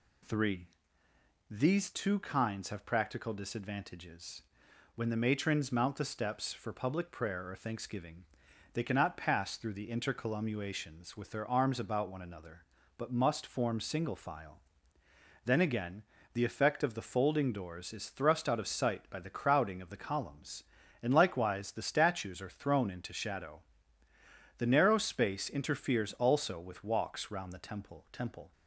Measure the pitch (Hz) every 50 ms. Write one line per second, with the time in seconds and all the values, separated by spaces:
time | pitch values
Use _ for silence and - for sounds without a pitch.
0 | _ _ _ _ - - 113 107 107 104 98 87 87 - _ _ _ _ _ _
1 | _ _ _ _ _ _ _ _ _ _ 107 104 135 175 196 202 196 - - -
2 | - 190 202 196 - - - 139 123 110 101 98 92 - 107 98 _ - 120 113
3 | 104 - - 120 - 117 107 101 98 - - 113 95 104 104 101 98 - 92 85
4 | 87 85 80 87 - - - - _ _ _ _ _ - - - - _ _ -
5 | 117 117 117 113 117 123 139 139 - 156 151 151 139 - 127 117 120 139 139 -
6 | 143 - - - 113 104 113 - - - - - - 117 101 - - 127 139 165
7 | 170 - - - 123 107 92 90 90 90 95 - - 113 110 110 - - - 98
8 | 85 82 82 87 92 _ _ _ _ _ - - - - _ 117 117 - 127 135
9 | 151 180 - - - 160 139 107 98 - - - - 113 101 101 104 92 117 120
10 | - 139 123 - - 113 110 107 110 110 107 104 101 101 95 - - 82 78 82
11 | 87 - - 107 98 - - 107 107 - 123 127 131 135 131 123 110 92 110 104
12 | 104 95 95 92 90 87 87 78 78 82 - - _ _ _ _ _ _ _ -
13 | 123 123 127 120 127 143 143 - - - - 135 120 117 113 113 - - - 156
14 | 165 139 98 - - 90 80 78 80 76 71 - _ _ _ _ _ _ _ _
15 | _ _ _ _ - - - - _ 120 127 156 185 156 123 107 90 87 90 104
16 | 104 _ _ _ - _ _ 120 120 117 - - 143 147 147 - - 127 107 113
17 | - - - 127 131 151 156 151 143 131 107 104 92 87 85 87 90 - - 101
18 | - - - - 131 151 160 156 - 147 120 110 98 - - - 139 117 101 -
19 | - - - 95 87 95 - - - 139 143 147 120 101 92 92 90 85 101 -
20 | - - 147 151 113 80 71 76 - - - - - _ - - - - - _
21 | - 120 131 151 180 180 - 135 117 104 98 98 101 - - 113 107 - - 151
22 | 156 175 175 - - 101 90 87 98 101 - _ - 143 143 139 123 98 92 90
23 | 85 - - - - 110 98 92 87 78 76 78 _ _ _ _ _ _ _ _
24 | _ _ _ _ - - - - - - _ - 120 117 127 147 180 202 220 208
25 | - - - - 120 101 98 95 - - - 139 139 - 143 - - - 123 113
26 | 107 101 - - 123 127 147 143 - - 95 85 87 92 90 - - 104 113 104
27 | 87 - - - - - 104 95 95 92 90 90 - - 110 104 101 - 85 78
28 | _ _ - - 123 113 - - 76 - _ _ _